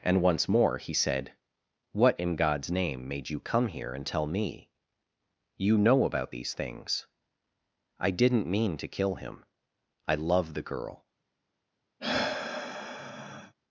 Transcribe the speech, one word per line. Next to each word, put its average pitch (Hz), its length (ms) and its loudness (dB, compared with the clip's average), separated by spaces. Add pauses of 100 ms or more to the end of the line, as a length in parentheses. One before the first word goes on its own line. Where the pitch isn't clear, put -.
And 90 180 4
once 85 260 4
more 95 300 4
he - 160 -8
said: 67 400 -2 (580)
"What 117 260 4
in 87 200 0
God's 76 360 0
name 73 360 -2
made 69 220 -6
you 73 100 -2
come 120 280 0
here 64 260 -6
and 69 120 -8
tell 78 200 0
me?" 80 440 -4 (880)
"You 104 200 4
know 110 280 4
about 69 260 -2
these 62 240 -8
things. 58 540 -6 (920)
I 95 140 2
didn't 113 340 4
mean 98 320 0
to 76 100 -8
kill 98 280 0
him. 58 280 -12 (600)
I 76 80 2
love 80 400 2
the 76 80 -4
girl. 60 420 -8 (2750)